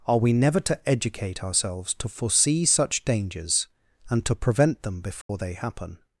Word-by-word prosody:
Are 120 - +4
we 120 +1 +3
never 145 +10 +3
to 145 - -3
educate 105 -7 -3
ourselves 95 0 -1
to 120 - -7
foresee 145 - +3
such 150 -3 +4
dangers 90 -8 0 0.4
and 115 -1 -1
to 120 - 0
prevent 140 +6 +1
them 95 -4 -8
before 100 +1 -9
they 90 -1 -7
happen? 90 -4 -10
115 Hz, 165 wpm, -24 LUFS, 95-125 Hz, 0.4 s, Are